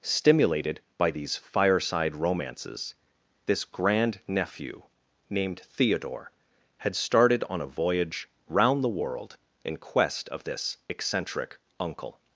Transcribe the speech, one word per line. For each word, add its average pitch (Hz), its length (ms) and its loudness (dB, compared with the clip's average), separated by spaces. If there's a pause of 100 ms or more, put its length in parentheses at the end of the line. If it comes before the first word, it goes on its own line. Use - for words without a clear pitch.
Stimulated 82 800 2 (160)
by 87 140 2
these 73 260 -8
fireside 90 760 2
romances, 78 800 -4 (500)
this 98 180 0
grand 107 640 0
nephew, 90 560 -4 (460)
named 95 320 -4 (120)
Theodore, 80 580 0 (460)
had 98 180 -4
started 120 540 4
on 90 120 -4
a 71 60 -4
voyage 82 600 -2 (200)
round 123 360 2
the 127 60 0
world 90 480 -6 (260)
in 80 140 -6
quest - 520 0
of - 140 -8
this - 340 -6 (120)
eccentric - 680 -4 (220)
uncle. 73 420 -8 (140)